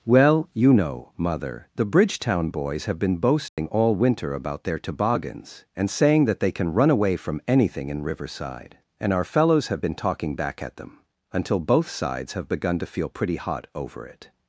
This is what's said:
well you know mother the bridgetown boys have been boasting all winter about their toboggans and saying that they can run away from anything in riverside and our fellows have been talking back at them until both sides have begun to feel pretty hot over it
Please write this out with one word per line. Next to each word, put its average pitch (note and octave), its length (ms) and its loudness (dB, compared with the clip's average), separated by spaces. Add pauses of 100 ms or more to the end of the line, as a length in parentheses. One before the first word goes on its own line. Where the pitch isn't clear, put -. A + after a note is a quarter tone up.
well C#3 480 6
you B2+ 200 6
know C#2 420 2
mother D2+ 600 -4
the A#2 100 0
bridgetown G#2 640 2
boys D2+ 360 -6
have F#2 120 -4
been F#2 200 0
boasting A2+ 500 -2
all A2+ 260 2
winter F#2+ 400 0
about C#2+ 300 -8
their E2 160 -4
toboggans - 880 -4 (100)
and G2 160 -2
saying D3+ 340 4
that G#2+ 140 0
they G2 120 2
can E2+ 220 -2
run B2 160 4
away G#2 280 2
from D#2 300 -6
anything G2 420 2
in D2 120 -6
riverside C#2+ 760 -10 (200)
and G2+ 140 0
our F#2 120 0
fellows D#3 420 2
have E2+ 140 -2
been D#2+ 160 -2
talking E2+ 400 -4
back C#2+ 260 -6
at - 160 -10
them - 220 -16 (340)
until F#2 260 0
both B2 300 2
sides C2 420 -6
have F2 160 -6
begun F2 300 -2
to - 80 -4
feel D#2+ 240 -4
pretty F2 260 -2
hot C#2+ 380 -6
over B1 320 -10
it - 240 -20 (180)